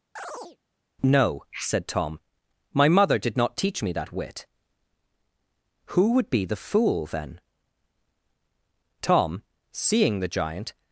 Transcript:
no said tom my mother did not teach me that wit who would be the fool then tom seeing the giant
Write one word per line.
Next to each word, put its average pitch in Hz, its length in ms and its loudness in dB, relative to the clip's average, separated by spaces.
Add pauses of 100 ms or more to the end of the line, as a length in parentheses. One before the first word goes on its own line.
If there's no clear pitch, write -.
(1000)
no 127 440 2 (120)
said - 300 -4
tom 78 320 -4 (540)
my 143 160 4
mother 170 280 4
did 110 160 -2
not 120 220 0
teach - 260 -2
me 95 120 -2
that 80 180 -4
wit - 360 -8 (1500)
who 214 220 4
would 254 140 2
be 101 160 2
the 98 120 -2
fool 135 500 0
then 78 340 -8 (1600)
tom 101 440 2 (260)
seeing 147 480 0
the 92 100 -2
giant 85 460 -4 (180)